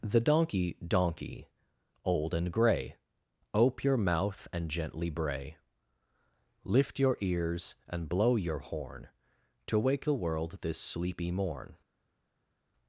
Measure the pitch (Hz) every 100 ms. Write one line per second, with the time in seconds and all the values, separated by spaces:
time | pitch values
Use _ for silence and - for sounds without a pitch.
0 | 107 113 117 156 165 98 87 - 87 95
1 | 90 80 71 62 - _ _ _ _ _
2 | 95 85 78 85 87 98 117 73 67 -
3 | _ _ _ _ _ 104 127 - 139 131
4 | 92 85 101 - - 87 82 76 78 -
5 | 85 78 78 69 69 - _ _ _ _
6 | _ _ _ _ _ _ - 113 139 -
7 | 135 - 95 87 82 85 - - - 85
8 | 80 90 117 117 85 76 - 80 65 67
9 | - _ _ _ _ _ - 107 123 139
10 | - 135 85 80 85 - 82 80 - 85
11 | 90 90 85 90 95 67 50 - _ _
12 | _ _ _ _ _ _ _ _